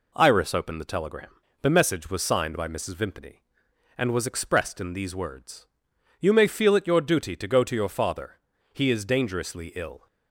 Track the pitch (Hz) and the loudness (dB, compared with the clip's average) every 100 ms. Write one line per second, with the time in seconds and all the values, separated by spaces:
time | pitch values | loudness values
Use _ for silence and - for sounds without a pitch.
0 | _ - 156 104 80 90 - 80 76 92 | _ 4 6 6 2 -4 -4 -8 -6 -6
1 | 78 71 - _ _ _ 139 175 156 90 | -6 -12 -16 _ _ _ 2 4 4 -2
2 | - 95 - 104 80 80 80 80 - 87 | -6 -6 0 0 0 -4 -6 -8 -10 -6
3 | 104 - 69 - _ _ _ _ _ - | -6 -6 -20 -20 _ _ _ _ _ -6
4 | 123 120 117 - - 135 - - 92 90 | -2 -2 -2 -8 0 0 0 -10 -8 -6
5 | 95 92 85 65 - - _ _ _ _ | -6 -6 -8 -10 -20 -20 _ _ _ _
6 | _ _ 180 220 214 - 214 202 170 170 | _ _ 4 6 4 4 4 4 2 2
7 | 139 165 - 87 98 127 123 120 98 - | 2 0 0 -8 2 2 2 0 -2 0
8 | 104 80 65 _ _ _ _ - 135 113 | -2 -2 -10 _ _ _ _ -2 0 0
9 | 101 131 120 90 80 85 85 90 80 64 | 0 0 0 -4 -6 -10 -10 -8 -10 -12
10 | _ _ _ | _ _ _